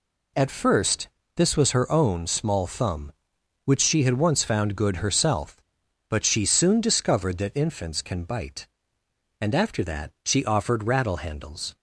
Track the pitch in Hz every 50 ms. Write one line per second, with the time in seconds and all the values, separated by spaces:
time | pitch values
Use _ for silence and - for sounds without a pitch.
0 | _ _ _ _ _ _ _ 143 135 135 - - - 254 208 110 95 - - -
1 | - - _ _ _ _ _ - 170 - - 160 139 - - 127 123 - 147 160
2 | 156 110 90 85 85 82 - - - 107 101 98 90 - - - 131 104 82 76
3 | 73 71 - _ _ _ _ _ _ _ _ _ _ - 139 - - - - 156
4 | 131 127 123 127 156 175 147 - - - 113 107 104 104 101 - 107 101 95 82
5 | 90 104 - - - 160 123 78 71 - - _ _ _ _ _ _ _ _ _
6 | _ _ 113 107 - - - 113 101 92 - - 165 180 214 233 214 233 - -
7 | - - 147 107 90 92 90 87 101 101 _ 143 151 165 - - 87 82 78 -
8 | - - 92 90 85 - 120 117 78 67 - - - _ _ _ _ _ _ _
9 | _ _ _ _ _ _ _ _ 107 104 117 160 220 - - - 98 85 78 73
10 | 73 - _ _ _ - - 135 - - 107 104 - - 120 113 104 110 127 135
11 | 127 107 90 85 - 82 76 73 - 73 78 - - - - _